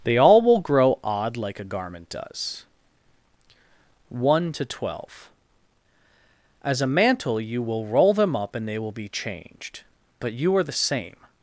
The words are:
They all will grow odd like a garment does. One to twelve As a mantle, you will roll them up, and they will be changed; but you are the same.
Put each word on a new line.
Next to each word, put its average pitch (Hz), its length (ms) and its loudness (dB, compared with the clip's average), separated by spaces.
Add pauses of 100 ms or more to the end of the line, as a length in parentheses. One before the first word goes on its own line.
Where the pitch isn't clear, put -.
They 117 140 2
all 180 240 8
will 233 180 4
grow 135 440 4
odd 107 340 -4
like 101 220 -6
a 101 60 -10
garment 90 440 -10
does. - 540 -10 (1500)
One 151 420 0
to 147 140 -6
twelve - 640 -10 (1300)
As 139 180 -2
a 135 60 0
mantle, 151 540 0
you 113 200 -4
will 113 280 -4
roll 156 240 4
them 196 220 0
up, 101 200 -6
and 110 120 -6
they 110 120 -4
will 110 140 -6
be 107 160 -12
changed; - 720 -12 (400)
but 117 120 -6
you 160 220 0
are 190 80 2
the 139 80 -4
same. 107 460 -4 (260)